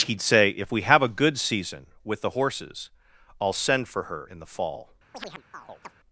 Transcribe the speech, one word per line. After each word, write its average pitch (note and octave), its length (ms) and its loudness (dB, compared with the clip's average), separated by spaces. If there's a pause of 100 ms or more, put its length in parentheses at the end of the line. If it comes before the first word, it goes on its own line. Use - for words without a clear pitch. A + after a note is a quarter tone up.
He'd G#2 180 -4
say, G#2+ 280 6
'If G2 220 -4
we A2 120 0
have C#3+ 180 6
a C3 60 2
good C3+ 320 2
season E2 460 -4 (180)
with G#2+ 180 -6
the G2+ 100 0
horses, - 580 -4 (500)
I'll G2 140 0
send C3 340 2
for F#2 160 -6
her D#2 240 -10
in F2+ 140 -18
the D#2+ 80 -14
fall.' - 480 -8 (1160)